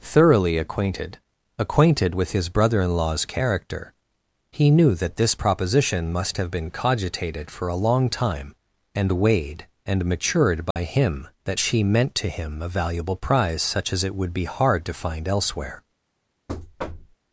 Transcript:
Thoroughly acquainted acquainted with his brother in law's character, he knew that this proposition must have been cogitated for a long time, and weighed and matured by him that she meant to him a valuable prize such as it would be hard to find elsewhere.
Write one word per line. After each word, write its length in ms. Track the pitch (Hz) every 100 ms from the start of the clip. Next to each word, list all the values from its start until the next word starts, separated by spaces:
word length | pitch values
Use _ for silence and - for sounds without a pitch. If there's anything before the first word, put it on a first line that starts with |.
Thoroughly 560 | - 147 165 117 90 80
acquainted 600 | 80 - 98 90 82 - _ _ _ -
acquainted 560 | 123 - 165 143 92
with 160 | 87 90
his 180 | 101 85
brother 320 | 104 110 110
in 140 | 90
law's 280 | 85 80 80
character, 720 | - - 127 92 _ 82 - _ _ _ _ _ _
he 200 | - 147
knew 240 | 156 156
that 200 | 87 87
this 200 | - 113
proposition 800 | - 107 92 92 131 - 92 82
must 240 | 87 95 -
have 120 | 90
been 220 | 90 80
cogitated 800 | - 123 127 92 - 87 80 85
for 160 | - 90
a 80 |
long 340 | 87 110 127 127
time, 460 | - 120 73 71 - _ _ _
and 180 | 101 95
weighed 540 | 90 107 104 71 76 - _ -
and 180 | 95
matured 600 | 87 90 - 175 120 82
by 180 | 82 87
him 440 | 87 135 120 71 - _
that 140 | - 92
she 260 | - 117
meant 300 | 101 110 139
to 140 | - 98
him 320 | - 80 76
a 60 | 85
valuable 480 | 87 85 85 82
prize 480 | 92 - 135 92 80
such 300 | - 101 -
as 100 | 95
it 120 | 95
would 180 | 98 90
be 120 | 90
hard 400 | 87 - 131 90
to 80 | 85
find 360 | 80 87 80 85
elsewhere. 560 | 101 - - 73 - _ _ _ _ _ _ - - - - - - - _ _